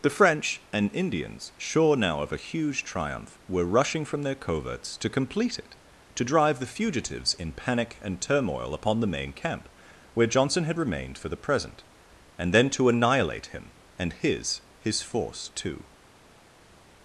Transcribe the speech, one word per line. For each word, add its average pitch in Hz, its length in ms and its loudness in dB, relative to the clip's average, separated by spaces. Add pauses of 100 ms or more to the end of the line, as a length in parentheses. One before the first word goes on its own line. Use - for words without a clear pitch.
The 147 60 6
French 156 540 4 (100)
and 101 200 4
Indians, 87 640 -4
sure 156 380 4
now 85 280 2
of 71 80 -4
a 76 140 -6
huge 151 380 -2
triumph, - 640 -6
were 90 180 2
rushing 131 380 2
from 143 200 -4
their 135 120 -2
coverts 64 640 -6
to 107 140 -2
complete 190 480 -2
it, - 160 -20 (400)
to 123 100 -2
drive 151 320 4
the 127 80 -4
fugitives 123 680 -4
in 82 180 -6
panic 120 480 -2
and 92 180 -4
turmoil 76 540 0
upon 107 260 0
the 104 140 0
main 69 180 -4
camp, - 380 -8 (460)
where 117 120 6
Johnson 139 360 2
had 160 160 -2
remained 71 400 -4
for - 100 -8
the 73 80 -4
present, - 480 -2 (540)
and 87 160 0
then 123 160 8
to 131 180 4
annihilate 117 600 2
him - 240 -14 (260)
and 85 160 -2
his - 480 -2 (160)
his - 240 -2
force - 480 -6
too. - 400 -8 (1160)